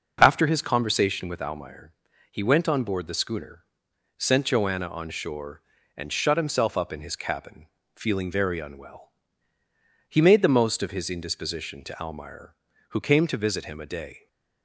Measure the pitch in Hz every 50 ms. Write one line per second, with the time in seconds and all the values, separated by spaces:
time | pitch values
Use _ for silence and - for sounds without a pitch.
0 | _ _ _ - - - - - 165 147 160 147 - - 120 120 117 110 - -
1 | 101 98 - - - 87 87 - 71 73 78 73 71 67 69 - 76 78 _ _
2 | _ _ _ _ _ _ _ - 101 107 139 165 165 - 151 135 120 101 98 90
3 | 85 80 85 - - - 113 98 73 62 - - _ _ _ _ _ _ _ _
4 | _ _ _ _ - - 131 135 131 - 131 113 101 98 95 92 90 87 85 82
5 | 80 80 80 - - 85 76 73 73 71 73 - _ _ _ _ _ _ _ -
6 | 76 76 - - - 151 147 165 156 147 - - 117 107 - 95 87 - 80 73
7 | 80 87 - _ - - 78 71 - - - - 80 _ _ _ _ _ _ -
8 | - 113 101 95 92 90 82 98 101 92 87 82 76 71 69 69 69 67 - -
9 | - _ _ _ _ _ _ _ _ _ _ _ _ _ _ _ _ _ _ _
10 | _ _ - 156 156 180 208 214 196 160 135 123 117 110 - - 101 87 95 95
11 | 80 - 90 87 82 85 - - 85 80 85 80 - - - 69 69 - - -
12 | 82 82 78 76 71 71 71 - - - _ _ _ _ _ _ _ _ - 110
13 | - - 147 151 170 - - 110 104 107 92 92 - - 78 76 76 71 87 85
14 | 76 73 - - _ _ _ _ _ _ _ _